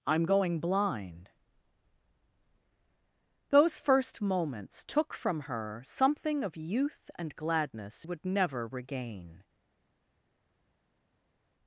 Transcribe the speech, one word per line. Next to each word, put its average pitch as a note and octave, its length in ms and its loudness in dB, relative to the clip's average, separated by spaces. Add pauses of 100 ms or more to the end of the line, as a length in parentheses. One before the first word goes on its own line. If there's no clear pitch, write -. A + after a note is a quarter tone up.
I'm E3 180 4
going F3+ 340 4
blind!" C#3 680 -2 (2250)
Those D4+ 280 6
first - 420 2
moments E3 640 -2
took - 300 0
from E3 280 -2
her A2+ 440 -6
something D4 580 0
of F#3 140 -4
youth G3+ 640 -4
and E3 160 -6
gladness D3+ 720 -2
would E3+ 240 -8
never E3 420 0
regain. A#2 760 -8 (2250)